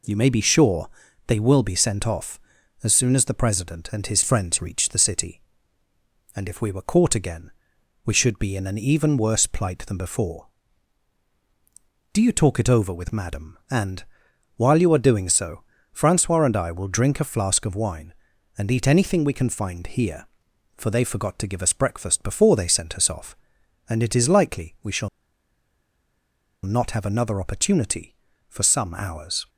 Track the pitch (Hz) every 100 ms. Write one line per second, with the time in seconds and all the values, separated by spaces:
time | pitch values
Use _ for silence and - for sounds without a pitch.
0 | - 101 131 117 - - 135 85 - -
1 | - _ - 110 113 139 101 90 - 101
2 | 113 95 - - - _ _ _ 110 -
3 | 123 131 123 - 120 95 87 82 - 104
4 | - 107 - 123 90 - - - - -
5 | - 87 90 - _ _ _ _ _ _
6 | _ _ _ - 95 - 107 95 - 175
7 | 175 113 90 82 82 _ _ _ _ _
8 | - 104 123 101 101 98 95 104 120 151
9 | 151 139 110 110 - - 95 90 - 92
10 | 92 - 92 80 - _ _ _ _ _
11 | _ _ _ _ _ _ _ - _ _
12 | _ 208 233 - 151 - 117 120 98 85
13 | 90 107 87 73 78 - _ 123 98 92
14 | - _ _ _ _ - 123 156 175 151
15 | 131 107 92 - 85 78 _ _ _ -
16 | 151 180 - 165 143 107 85 85 95 110
17 | 131 139 147 - 95 - 110 92 110 80
18 | 80 - _ _ _ - 101 127 135 165
19 | 190 175 143 135 120 - 95 87 - -
20 | 107 71 - _ _ _ _ _ 113 120
21 | 123 101 101 - 101 92 92 - 139 -
22 | 92 - - - 220 135 87 - 78 -
23 | - 78 - - _ _ _ _ _ 113
24 | 117 123 120 202 165 - 82 - 107 -
25 | 104 _ _ _ _ _ _ _ _ _
26 | _ _ _ _ _ _ 95 117 117 113
27 | 101 107 113 101 95 101 - 190 110 85
28 | - _ _ _ _ - - 139 98 87
29 | 98 80 82 - -